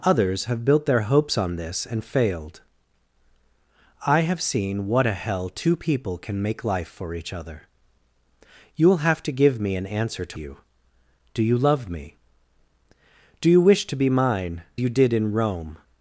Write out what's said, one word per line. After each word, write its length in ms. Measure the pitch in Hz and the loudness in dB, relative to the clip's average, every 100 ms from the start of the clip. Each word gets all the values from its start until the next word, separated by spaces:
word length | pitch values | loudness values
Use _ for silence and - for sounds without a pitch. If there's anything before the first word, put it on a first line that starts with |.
Others 420 | 185 151 95 95 | 2 2 2 -2
have 200 | - 117 | -4 -2
built 220 | 117 151 147 | 2 2 4
their 140 | 123 | 0
hopes 360 | 104 143 147 - | 4 2 2 -2
on 200 | 90 85 | -2 -4
this 280 | 82 95 - | -6 -8 -6
and 140 | 113 | -6
failed, 580 | - 135 113 85 78 - _ _ _ _ _ _ _ _ _ _ _ _ _ _ | -2 0 0 -2 -10 -18 _ _ _ _ _ _ _ _ _ _ _ _ _ _
I 160 | - 156 | 0 0
have 200 | 165 175 | 0 -2
seen 460 | - 123 98 98 98 | -2 -2 -2 -4 -2
what 180 | 123 | 0
a 80 | 123 | 0
hell 360 | 101 113 95 92 | -2 -4 -4 -6
two 260 | - 165 | -2 -2
people 420 | 170 - 131 101 87 | 0 -2 -2 -4 -8
can 240 | - 98 | -6 -4
make 220 | 104 107 | -2 -4
life 240 | 113 92 85 | -2 -4 -6
for 260 | - 87 | -10 -8
each 200 | 85 - | -8 -8
other. 340 | 90 78 78 _ _ _ _ _ _ _ _ _ - - | -10 -12 -16 _ _ _ _ _ _ _ _ _ -20 -16
You 140 | - 165 | 2 4
will 160 | 180 | 4
have 160 | 160 156 | 0 -2
to 80 | - | -4
give 300 | 131 143 120 | 2 2 4
me 140 | 101 | -2
an 100 | 95 | -2
answer 400 | 98 104 113 - | -4 -2 -2 -4
to 140 | 87 - | -8 -8
you. 220 | 73 69 _ _ _ _ _ _ _ | -12 -14 _ _ _ _ _ _ _
Do 120 | 120 | -2
you 120 | 113 120 | 0 2
love 320 | 139 147 101 | 2 0 -2
me? 280 | 82 71 _ _ _ _ _ _ _ _ _ _ _ _ _ | -10 -10 _ _ _ _ _ _ _ _ _ _ _ _ _
Do 80 | 165 | 4
you 120 | 175 | 6
wish 260 | 180 202 - | 6 4 0
to 100 | 135 | -2
be 140 | 135 | 2
mine, 540 | 131 131 101 90 85 - - | 2 2 0 -4 -8 -12 -4
you 80 | 123 | -2
did 240 | 117 127 | 2 2
in 180 | 113 107 | 4 0
Rome 480 | 107 110 87 80 76 _ _ | 0 0 -2 -8 -14 _ _